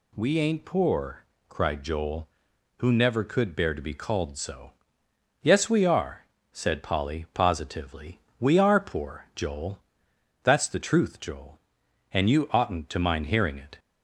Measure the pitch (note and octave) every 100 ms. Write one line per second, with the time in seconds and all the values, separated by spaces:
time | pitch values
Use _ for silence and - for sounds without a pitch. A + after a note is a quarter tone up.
0 | _ - A#2 D#3+ D3+ D#3+ - F#3+ E3+ D#2+
1 | C2+ - _ _ _ - E2 D2 D2 D2+
2 | D2+ D#2 D#2+ _ _ _ _ _ B2 A#2
3 | B2 A2+ G2+ - G2 D#2+ E2 D2 C#2+ D2
4 | - G#2 D#2 C#2 - B1+ A1 _ _ _
5 | _ _ _ _ C#3+ G3+ - A3+ F3+ C#3+
6 | C2+ - _ _ _ - - D2+ - D#2+
7 | C#2+ D#2+ D#2+ - F2+ E2 D2+ D#2+ C#2 C#2
8 | D#2 - _ _ B2 F3 G3 G#3 G3 D#2+
9 | D2 - - - D#2 D2 E2+ G#2 _ _
10 | _ _ _ _ - D3 - - - E3+
11 | A#2 - - C#2 C#2+ - _ _ _ _
12 | _ G2 G2 D3+ C#3+ A#2 A#2 E2+ D2+ F#2
13 | F2 D#2+ D2+ A2 F2 C#2 - - _ _